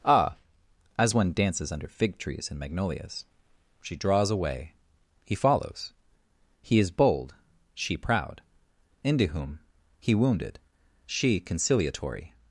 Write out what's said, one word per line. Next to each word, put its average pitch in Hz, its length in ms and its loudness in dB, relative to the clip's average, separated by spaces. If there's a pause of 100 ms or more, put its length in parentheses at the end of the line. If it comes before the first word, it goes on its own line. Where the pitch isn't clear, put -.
Ah, 131 340 4 (600)
as 117 160 4
one 98 200 4
dances 92 380 -2
under 78 160 -8
fig 104 300 -2
trees - 320 -8
and 73 100 -10
magnolias! 73 680 -6 (560)
She - 140 -10
draws 98 360 2
away, 76 420 -4 (500)
he - 120 -4
follows; - 580 0 (680)
he 113 180 4
is 95 120 2
bold, 76 440 0 (380)
she - 240 -6
proud; - 440 -4 (600)
into 135 240 2
whom 73 320 -8 (400)
he 113 160 2
wounded, 110 440 0 (460)
she 113 340 0
conciliatory. 80 920 -2 (160)